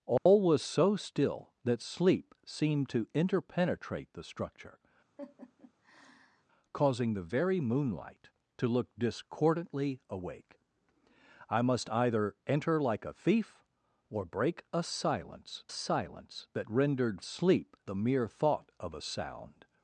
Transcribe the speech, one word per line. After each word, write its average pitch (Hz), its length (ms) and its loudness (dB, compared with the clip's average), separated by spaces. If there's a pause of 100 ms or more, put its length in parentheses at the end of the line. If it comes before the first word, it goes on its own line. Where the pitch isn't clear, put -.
All 196 360 6
was 165 220 4
so 190 320 4
still - 560 -2 (120)
that 120 180 0
sleep - 520 0 (120)
seemed 147 440 0
to 113 240 -2
interpenetrate 165 1000 -2
the 85 100 -12
structure, - 560 -10 (1900)
causing 120 400 2
the 98 80 -2
very 160 400 0
moonlight 117 680 -2 (280)
to 127 100 0
look 117 300 0
discordantly 143 1120 -2
awake. 90 500 -10 (920)
I 110 120 2
must 123 280 2
either 110 460 2 (100)
enter 151 360 0
like 113 240 0
a 76 80 -8
thief, - 500 0 (460)
or 107 140 -4
break 110 480 -2
a 170 100 -2
silence - 840 -6
silence - 880 -6
that 104 160 -6
rendered 127 540 0
sleep - 600 0
the 98 120 -6
mere 120 320 0
thought - 520 -2
of 85 140 -8
a 73 80 -12
sound! - 640 -10 (180)